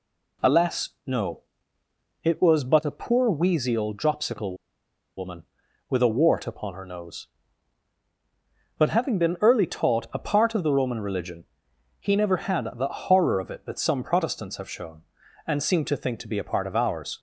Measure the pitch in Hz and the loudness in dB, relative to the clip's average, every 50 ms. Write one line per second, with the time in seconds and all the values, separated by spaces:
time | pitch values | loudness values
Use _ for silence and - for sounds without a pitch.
0 | _ _ _ _ _ _ _ _ - 131 143 165 175 170 - - - - _ _ | _ _ _ _ _ _ _ _ 2 4 6 4 4 2 -2 -6 -8 -8 _ _
1 | _ 131 131 120 101 87 82 - _ _ _ _ _ _ _ _ _ _ _ _ | _ -4 -2 0 0 -2 -4 -8 _ _ _ _ _ _ _ _ _ _ _ _
2 | _ _ _ _ _ 160 160 165 185 170 160 151 127 127 156 151 - 151 - - | _ _ _ _ _ -2 2 4 4 4 4 4 2 2 2 2 2 0 -6 -6
3 | - - 233 247 254 233 170 139 170 190 180 147 117 127 117 110 107 107 107 101 | -2 0 2 2 2 2 2 2 2 0 0 0 0 0 0 0 0 -2 -4 -2
4 | - 151 143 - - - 117 - 110 95 90 - _ _ _ _ _ _ _ _ | -2 -2 -2 -2 -6 -8 -6 -4 -4 -6 -6 -8 _ _ _ _ _ _ _ _
5 | _ _ _ 95 92 90 90 85 - _ _ _ _ _ _ _ _ _ 135 120 | _ _ _ -10 -8 -8 -8 -12 -14 _ _ _ _ _ _ _ _ _ 2 2
6 | 120 117 110 120 160 165 117 - - - - - - 101 90 92 95 92 90 87 | 2 2 4 4 4 4 2 2 -2 -8 -8 -6 -8 -8 -6 -8 -10 -8 -8 -10
7 | 85 85 - - - _ _ _ _ _ _ _ _ _ _ _ _ _ _ _ | -10 -10 -14 -16 -16 _ _ _ _ _ _ _ _ _ _ _ _ _ _ _
8 | _ _ _ _ _ _ _ _ _ _ _ _ _ _ _ _ 156 131 139 220 | _ _ _ _ _ _ _ _ _ _ _ _ _ _ _ _ 2 4 4 0
9 | 262 294 220 175 170 165 175 - 208 220 262 240 185 - - - - 139 117 113 | 0 0 0 2 2 0 2 4 4 4 6 6 2 0 0 -2 0 2 2 0
10 | - - - - - - - 208 226 220 - 202 160 156 139 139 135 127 120 113 | -2 -4 -8 -8 -4 2 2 2 2 2 0 0 2 2 2 2 2 0 -2 -2
11 | 101 101 98 92 87 90 85 85 87 _ _ _ _ _ _ _ _ _ _ _ | -2 -2 -2 -2 -4 -4 -10 -12 -14 _ _ _ _ _ _ _ _ _ _ _
12 | - - 202 202 214 190 185 - - - 190 151 113 110 - - 127 - - - | -2 0 0 2 2 2 0 0 0 -2 -2 -2 -2 -6 -4 -4 -4 -4 -4 -8
13 | - - 185 190 175 131 107 95 90 - - - _ - - - - - 147 131 | 2 4 4 4 6 4 2 0 -2 -4 -10 -10 _ -10 -8 -4 -2 -2 -2 -2
14 | 123 - - 185 170 139 - - 107 90 - - 95 - - - 90 82 82 78 | -2 0 0 0 0 -2 -6 -8 -8 -10 -10 -10 -10 -12 -10 -10 -10 -12 -12 -18
15 | _ _ _ _ _ - _ - _ - 135 147 - - 185 165 143 - 147 127 | _ _ _ _ _ -20 _ -12 _ -4 -2 -2 0 0 0 0 0 -2 -4 -2
16 | - 135 117 - - 107 107 101 92 - - 101 95 95 92 113 123 110 87 80 | -2 -4 -4 -4 -6 -4 -4 -4 -2 -2 -2 -2 -2 0 -2 0 0 0 -2 -4
17 | 76 - - - | -6 -10 -12 -10